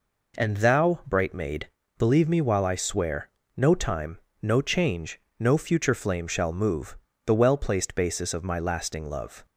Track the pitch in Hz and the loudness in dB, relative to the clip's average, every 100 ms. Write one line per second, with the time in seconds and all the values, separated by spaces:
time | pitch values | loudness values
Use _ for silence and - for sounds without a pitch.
0 | _ _ _ - 110 101 113 135 175 170 | _ _ _ -4 -2 2 4 4 2 0
1 | - 95 95 90 73 76 - _ _ _ | -2 0 0 -4 -6 -6 -8 _ _ _
2 | 113 147 160 170 131 101 95 92 - 101 | 4 4 4 2 2 2 0 -2 -2 -2
3 | 85 73 - _ _ - 135 180 - 82 | -2 -4 -8 _ _ 0 2 4 0 -4
4 | 76 82 _ _ 110 120 143 - 170 87 | -6 -10 _ _ 0 0 2 0 0 -2
5 | 78 - _ _ 113 156 - 165 - 120 | -8 -14 _ _ 2 2 2 0 2 0
6 | 104 87 82 - 85 87 107 80 - - | -2 -4 -4 -2 -2 0 0 0 -6 -16
7 | _ _ - 110 120 139 - 98 - - | _ _ 0 4 4 2 0 -2 -2 -2
8 | 90 - 87 85 92 85 87 85 - 80 | -2 -2 -6 -6 -4 -4 -2 -4 -6 -8
9 | 76 71 55 - _ | -8 -8 -10 -14 _